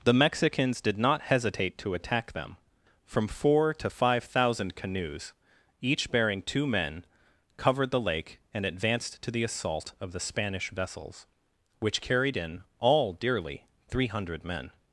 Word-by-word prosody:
The 120 - +7
Mexicans 140 -2 +4
did 105 -2 +1
not 130 +7 +4
hesitate 105 -8 +1
to 100 - -4
attack 115 +7 -2
them; - - -9 0.5
from 110 - 0
four 150 +6 +4
to - - -4
five 125 -1 +3
thousand 120 -7 +1
canoes, 90 -6 -6 0.5
each 140 +5 +1
bearing 110 -5 +2
two 140 +9 -1
men, 90 - -1 0.5
covered 135 0 +2
the 130 - +3
lake 80 -9 -3
and - - -3
advanced 115 +7 -1
to 125 - -5
the 115 -1 -1
assault 115 - -3
of 95 -2 -9
the 90 - -7
Spanish 100 -3 -2
vessels, 95 0 -8 0.5
which 105 -1 +1
carried 130 +1 +2
in 85 +2 -6 0.2
all 130 +1 +5
dearly 105 +1 -3 0.2
three 130 +1 +1
hundred 95 -8 -6
men. - - -6
115 Hz, 155 wpm, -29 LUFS, 95-130 Hz, 0.5 s, The